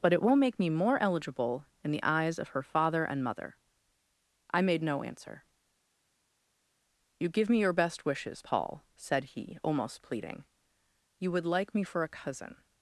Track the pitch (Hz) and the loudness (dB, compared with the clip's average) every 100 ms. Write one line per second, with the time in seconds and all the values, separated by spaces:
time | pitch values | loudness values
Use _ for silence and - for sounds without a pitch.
0 | 180 170 214 277 262 - 175 160 208 269 | 4 4 6 6 4 2 0 2 2 2
1 | 202 170 - 131 120 131 - _ 151 151 | 2 0 -4 -2 -2 -2 -8 _ -4 -2
2 | - 156 160 165 - 135 139 160 160 165 | 0 2 0 -4 -6 -6 -2 0 2 2
3 | 160 139 123 - - - _ _ _ _ | -2 -2 -4 -4 -10 -14 _ _ _ _
4 | _ _ _ _ - 175 190 165 160 143 | _ _ _ _ -2 2 2 2 0 -2
5 | 120 - - - _ _ _ _ _ _ | -6 -12 -16 -18 _ _ _ _ _ _
6 | _ _ _ _ _ _ _ _ _ _ | _ _ _ _ _ _ _ _ _ _
7 | _ _ 175 214 220 233 196 175 170 - | _ _ 0 0 4 4 4 4 2 0
8 | 151 139 - - - 110 65 151 _ _ | -4 -2 -6 -12 -2 -2 -2 -10 _ _
9 | - 139 135 - - 160 156 147 113 - | -2 -2 -2 -12 -12 -6 -2 0 -2 -8
10 | - 117 80 - - _ _ _ _ _ | -8 -8 -6 -14 -16 _ _ _ _ _
11 | _ _ 185 175 170 175 202 208 190 175 | _ _ -2 -2 0 0 0 -4 -2 -4
12 | 160 - - - - - _ _ | -4 -6 -10 -10 -14 -16 _ _